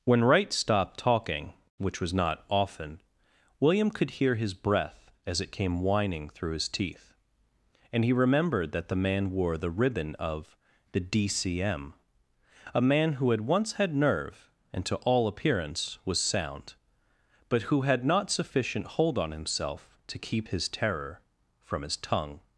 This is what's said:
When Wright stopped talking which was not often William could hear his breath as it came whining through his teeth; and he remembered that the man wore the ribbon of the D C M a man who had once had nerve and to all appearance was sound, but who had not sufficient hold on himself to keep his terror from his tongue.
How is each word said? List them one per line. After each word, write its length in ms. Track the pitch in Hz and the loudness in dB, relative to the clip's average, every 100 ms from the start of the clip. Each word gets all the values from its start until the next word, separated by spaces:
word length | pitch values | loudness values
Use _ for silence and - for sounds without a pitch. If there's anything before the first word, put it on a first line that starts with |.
When 200 | - 120 | 6 6
Wright 280 | 117 165 202 | 8 6 4
stopped 460 | - - 104 90 - | -4 2 2 2 -2
talking 560 | 127 117 - 76 76 - _ _ | 2 2 0 -6 -6 -14 _ _
which 240 | 98 - | -4 -2
was 100 | 87 | -2
not 320 | 92 82 76 - | 0 0 -2 0
often 520 | 101 98 - 78 78 _ _ _ _ _ _ | 0 0 -4 -12 -12 _ _ _ _ _ _
William 320 | 143 202 214 | 2 4 0
could 200 | - 143 | 0 -4
hear 220 | - 131 | 0 0
his 220 | 113 110 | 2 -2
breath 560 | 90 101 101 76 - - _ - | -2 0 2 0 -10 -20 _ -6
as 120 | 87 | -4
it 120 | 87 | -4
came 300 | - 95 87 | -2 -2 0
whining 500 | 92 104 101 82 76 | 2 0 0 -4 -10
through 220 | - 85 | -8 -6
his 140 | 80 - | -4 -6
teeth; 460 | - 90 - - _ _ _ _ _ _ _ _ | -4 -6 -6 -20 _ _ _ _ _ _ _ _
and 100 | 120 | 0
he 80 | 113 | 2
remembered 600 | 127 127 139 170 113 80 | 4 4 4 2 0 -2
that 160 | 85 - | -4 -2
the 80 | |
man 340 | 92 95 98 98 | 0 2 0 0
wore 300 | 92 87 80 | 0 0 0
the 100 | 87 | -2
ribbon 460 | 87 131 104 78 | 0 0 0 -6
of 420 | - 85 78 - _ _ _ _ | -6 -6 -6 -10 _ _ _ _
the 100 | 101 | -4
D 260 | 90 110 101 | 0 0 0
C 340 | - 95 87 | -2 -2 -2
M 320 | 101 80 71 - _ _ _ _ _ - - | -2 -4 -8 -16 _ _ _ _ _ -20 -4
a 80 | 123 | 2
man 320 | 127 147 160 | 4 4 2
who 160 | 135 127 | 2 2
had 120 | 113 | 2
once 320 | 110 180 214 | 2 0 0
had 200 | - 196 | -2 0
nerve 560 | 143 143 85 71 - _ _ _ | 2 2 2 -4 -12 _ _ _
and 140 | - 92 | -8 -4
to 80 | 98 | -2
all 220 | - 127 110 | 2 2 2
appearance 720 | - 160 107 76 76 - - | 0 0 0 -2 -6 -8 -6
was 160 | - 87 | -4 -2
sound, 540 | - 101 76 71 - - _ _ _ _ _ _ _ | 0 -2 -4 -8 -16 -20 _ _ _ _ _ _ _
but 220 | 120 107 | -2 2
who 120 | 147 | 0
had 220 | 135 127 | 2 2
not 280 | 131 185 196 | 4 2 0
sufficient 560 | - - 135 120 107 90 | -4 0 0 0 -4 -4
hold 320 | - 160 117 | 0 2 2
on 100 | 80 | -2
himself 680 | 78 78 - 76 71 - _ - | -4 -6 -4 -4 -6 -14 _ -16
to 100 | - | -12
keep 320 | - 113 110 | -4 -4 -2
his 220 | 90 - | -4 -4
terror 520 | - 110 82 69 73 _ _ _ _ | -2 -2 -2 -8 -14 _ _ _ _
from 220 | _ 78 | _ -6
his 160 | 73 - | -6 -8
tongue. 420 | - 101 76 71 _ | -2 -2 -2 -12 _